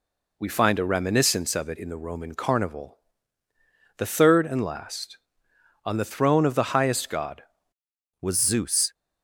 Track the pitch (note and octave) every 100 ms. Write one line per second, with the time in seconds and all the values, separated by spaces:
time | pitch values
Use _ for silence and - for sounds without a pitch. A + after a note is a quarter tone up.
0 | _ _ _ _ G2+ - A2 F#2+ F#2 F#2
1 | F#2 A2+ C3+ F#2 E2+ F2 D#2 D#2+ F2 E2
2 | E2 E2+ E2 D#2+ - B2 F#2 D2 C#2 _
3 | _ _ _ _ _ _ _ _ _ -
4 | G#2 - D#3+ E3 D#3 C3 F#2+ D2 - -
5 | - - _ _ _ _ _ _ - G#2+
6 | G#2+ - C#3 D3+ D3+ B2+ A#2 C3+ C3+ A#2+
7 | - E2 C#2+ C#2 - _ _ _ _ _
8 | _ _ F#2 F2+ - A2+ E2 - - _
9 | _ _